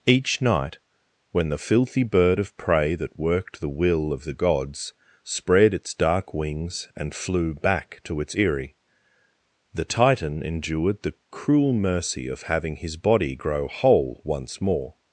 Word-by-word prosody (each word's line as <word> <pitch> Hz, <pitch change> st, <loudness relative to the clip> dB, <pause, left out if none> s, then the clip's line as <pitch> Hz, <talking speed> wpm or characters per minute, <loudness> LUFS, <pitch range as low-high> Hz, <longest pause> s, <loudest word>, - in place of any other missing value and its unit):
Each 130 Hz, +2 st, +4 dB
night, 110 Hz, -, +1 dB, 0.5 s
when 85 Hz, -3 st, +1 dB
the 75 Hz, -, -2 dB
filthy 125 Hz, +3 st, +2 dB
bird 90 Hz, -5 st, +4 dB
of 100 Hz, -, -4 dB
prey 75 Hz, +2 st, +2 dB
that 80 Hz, -, -8 dB
worked 85 Hz, +4 st, -2 dB
the 75 Hz, -, -3 dB
will 80 Hz, 0 st, +1 dB
of -, -, -5 dB
the -, -, -6 dB
gods 70 Hz, +1 st, -1 dB, 0.3 s
spread 95 Hz, +3 st, +4 dB
its 90 Hz, -, -5 dB
dark 90 Hz, +4 st, 0 dB
wings 80 Hz, +3 st, -5 dB
and 75 Hz, 0 st, -7 dB
flew 85 Hz, -3 st, -2 dB
back 70 Hz, -, -1 dB
to 80 Hz, -3 st, -5 dB
its 75 Hz, -, -5 dB
eyrie, 70 Hz, -2 st, 0 dB, 1.0 s
the -, -, -4 dB
Titan 115 Hz, -, +2 dB
endured 80 Hz, +5 st, -2 dB
the -, -, -4 dB, 0.2 s
cruel 145 Hz, -2 st, +3 dB
mercy 90 Hz, -, -1 dB
of 65 Hz, -, -7 dB
having 80 Hz, -1 st, -2 dB
his 80 Hz, -2 st, -8 dB
body 95 Hz, -7 st, +2 dB
grow 70 Hz, +2 st, -3 dB
whole 65 Hz, -2 st, +3 dB
once 65 Hz, -4 st, -6 dB
more. 65 Hz, -, -2 dB
80 Hz, 155 wpm, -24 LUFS, 75-95 Hz, 1.0 s, Each